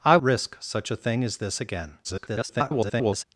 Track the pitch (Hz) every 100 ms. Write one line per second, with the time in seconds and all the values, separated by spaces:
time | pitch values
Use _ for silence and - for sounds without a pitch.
0 | 151 170 131 123 - - - 113 - 113
1 | 120 117 120 - 101 - 120 90 78 71
2 | - 92 - 107 - - - 139 104 120
3 | 113 98 -